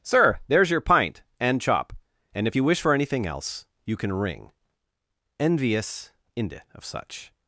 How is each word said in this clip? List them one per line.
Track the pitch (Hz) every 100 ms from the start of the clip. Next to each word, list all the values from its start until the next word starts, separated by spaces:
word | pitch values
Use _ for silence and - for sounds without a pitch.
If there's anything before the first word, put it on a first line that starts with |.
Sir, | - 254 170 101 -
there's | 156 180
your | 165
pint | - 175 90 - _ _
and | 123 127
chop, | 135 92 - - _ _ _
and | 98 110
if |
you | 131
wish | 139 170
for | 156
anything | 139 143 135 92
else | 71 - - _ _ -
you | 110
can | 101
ring. | 95 101 62 52 _ _ _ _ _ _ _ _ -
Envious, | 151 165 127 107 - - - _ _
inde, | - 101 67 _
of | - -
such. | - - - - _